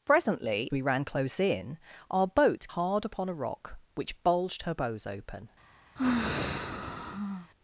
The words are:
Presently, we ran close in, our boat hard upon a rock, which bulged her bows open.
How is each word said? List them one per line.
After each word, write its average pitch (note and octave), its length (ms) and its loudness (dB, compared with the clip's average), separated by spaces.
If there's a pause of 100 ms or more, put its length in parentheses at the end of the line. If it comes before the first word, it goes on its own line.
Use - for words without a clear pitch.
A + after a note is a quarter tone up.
Presently, C3+ 680 4
we C#3 100 2
ran C3+ 220 2
close C3+ 360 0
in, C#3 380 0 (320)
our F#3 180 4
boat A#3+ 400 4
hard F#3+ 380 -2
upon F#3+ 240 -4
a F3+ 60 -6
rock, - 440 -6 (160)
which - 300 -6
bulged F3+ 400 4
her E3+ 100 -2
bows A#2 320 -2
open. G2+ 440 -8 (2250)